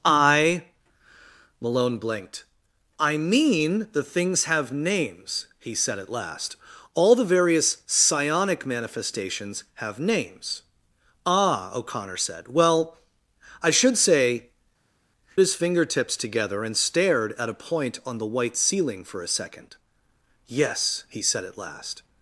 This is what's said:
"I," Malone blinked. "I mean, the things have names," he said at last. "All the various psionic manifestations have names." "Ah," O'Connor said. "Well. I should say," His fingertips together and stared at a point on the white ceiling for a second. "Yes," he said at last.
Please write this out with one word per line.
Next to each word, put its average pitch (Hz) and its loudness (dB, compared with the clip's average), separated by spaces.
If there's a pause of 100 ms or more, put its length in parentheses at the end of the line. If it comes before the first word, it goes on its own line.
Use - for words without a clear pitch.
"I," 151 4 (920)
Malone 123 0
blinked. 107 -8 (520)
"I 151 2
mean, 196 2
the 147 0
things 180 0
have 151 -2
names," 143 -4 (120)
he 113 -10
said 104 -4
at 95 -14
last. - -8 (400)
"All 196 8
the 240 0
various 175 2
psionic 160 0
manifestations 107 -6 (120)
have 107 -10
names." 151 -4 (600)
"Ah," 175 0
O'Connor 101 -8
said. 85 -8
"Well. 165 2 (600)
I 170 2
should 240 4
say," 123 2 (920)
His 185 4
fingertips 170 0
together 104 -4
and 110 -6
stared 143 0
at 120 -4
a 110 -8
point 143 -4
on 120 -10
the 110 -4
white 120 -2
ceiling 127 0
for 95 -10
a 85 -10
second. - -8 (680)
"Yes," - -4
he 104 -10
said 95 -2
at 92 -14
last. - -14 (200)